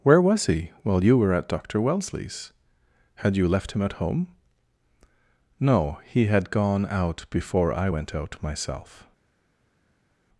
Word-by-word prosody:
"Where 150 +5 +9
was 205 +3 +3
he, 80 +1 -1
while 95 -4 +1
you 120 +6 +8
were 100 -7 +4
at 90 - -2
Doctor 105 - -3
Wellesley's? 180 - -3 0.6
Had 100 -1 0
you 90 -3 +2
left 95 +1 -1
him 105 - -1
at 100 0 -3
home?" 180 +2 -3 1.3
"No, 115 - +2
he 120 -4 +2
had 100 -3 +2
gone 100 -2 +1
out 90 -5 -3
before 90 -2 0
I 90 +2 -1
went 80 -5 -3
out - - -8
myself. 75 0 -8
100 Hz, 145 wpm, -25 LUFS, 90-125 Hz, 1.3 s, Where